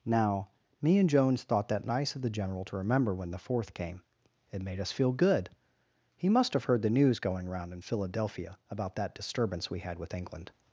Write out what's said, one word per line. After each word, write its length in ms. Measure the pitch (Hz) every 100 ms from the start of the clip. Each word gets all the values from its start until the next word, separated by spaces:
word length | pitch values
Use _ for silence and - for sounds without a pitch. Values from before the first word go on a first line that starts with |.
"Now, 420 | 117 113 107 98 95 _ _ _
me 160 | 147 196
and 100 | 185
Jones 360 | 139 135 127
thought 240 | - 110 104
that 180 | 104
nice 300 | 110 123 143
of 80 | 135
the 60 | 123
General 360 | 104 95 95
to 120 | 95 98
remember 360 | 98 131 117
when 160 | 92 87
the 80 | 90
Fourth 380 | - 123 107
came. 260 | - 87 90 _ _ _ _ _
It 120 | 98
made 160 | 95 92
us 120 | 95
feel 200 | - 131
good. 380 | 127 185 143 95 _ _ _ _ _ _ _
He 120 | 180
must 240 | 226 247
have 120 | 135
heard 160 | - 123
the 80 | 107
news 300 | 120 143 117
going 280 | 98 92 90
round 260 | 90 87
in 80 | 90
Philadelphia 800 | - 110 95 110 107 - 85 95 _
about 260 | 104 95
that 200 | - 101
disturbance 540 | - - - 110 87 -
we 100 | 92
had 200 | 87 85
with 140 | 85
England. 380 | 90 87 85 90 _ _